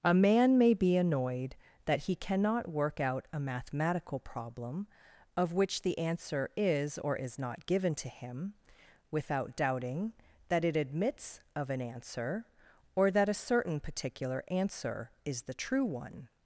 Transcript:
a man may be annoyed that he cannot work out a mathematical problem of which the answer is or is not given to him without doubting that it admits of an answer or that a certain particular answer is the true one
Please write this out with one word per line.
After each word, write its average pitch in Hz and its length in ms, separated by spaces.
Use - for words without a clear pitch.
a 175 120
man 226 420
may 233 160
be 180 240
annoyed 131 580
that 143 180
he 185 120
cannot 208 520
work 151 320
out 131 320
a 156 80
mathematical 143 800
problem 120 680
of 175 160
which 190 300
the 185 160
answer 160 580
is 147 400
or 143 180
is - 220
not 123 300
given 185 280
to - 140
him 131 460
without 139 440
doubting 135 580
that 170 180
it 165 100
admits 156 640
of 143 140
an 131 120
answer 123 640
or 196 160
that 202 180
a 208 40
certain 202 460
particular 131 680
answer 180 640
is 127 200
the 127 100
true 269 320
one 135 440